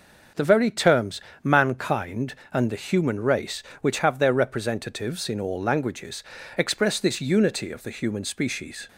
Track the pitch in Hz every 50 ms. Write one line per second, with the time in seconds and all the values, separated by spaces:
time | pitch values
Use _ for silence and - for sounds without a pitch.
0 | _ _ - - - - _ - 147 151 208 220 240 220 - - - 175 151 123
1 | 107 98 - - - - - - - 139 147 143 135 131 131 131 - - 151 113
2 | 90 87 95 110 139 131 - - - - - 135 123 113 107 - - - - 185
3 | 165 131 107 101 110 135 135 95 76 - - - - - - - - 143 127 -
4 | - 156 131 131 143 135 127 135 131 131 - 120 104 117 113 107 - 110 - -
5 | 107 113 165 185 - - 113 104 98 92 92 92 95 110 135 156 135 117 - -
6 | - - - - - - - - - - - - - - - - 208 214 - -
7 | - 170 - - 139 131 175 214 214 160 - - 104 87 73 - - 107 - -
8 | 127 113 104 101 95 - - - 151 123 - - - 76 - - - - -